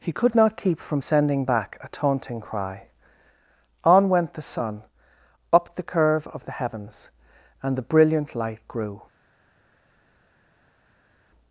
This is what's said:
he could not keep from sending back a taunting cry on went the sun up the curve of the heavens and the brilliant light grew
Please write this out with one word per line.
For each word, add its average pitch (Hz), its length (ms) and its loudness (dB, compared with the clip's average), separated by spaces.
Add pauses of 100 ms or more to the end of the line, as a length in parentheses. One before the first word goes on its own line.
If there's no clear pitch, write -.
he 165 100 -4
could 226 220 0
not 220 240 4
keep 170 220 -2
from 143 240 -4
sending 147 420 2
back 120 400 -2
a - 60 -16
taunting 135 500 -2
cry 98 480 -8 (960)
on 190 240 6
went 175 260 0
the 156 80 -10
sun 110 420 -4 (680)
up 170 240 2
the 180 80 -6
curve 156 440 0
of - 180 -14
the - 80 -12
heavens 110 580 -8 (500)
and 135 160 -2
the 123 40 -4
brilliant 156 520 2
light 113 260 -6 (100)
grew 104 320 -6 (2500)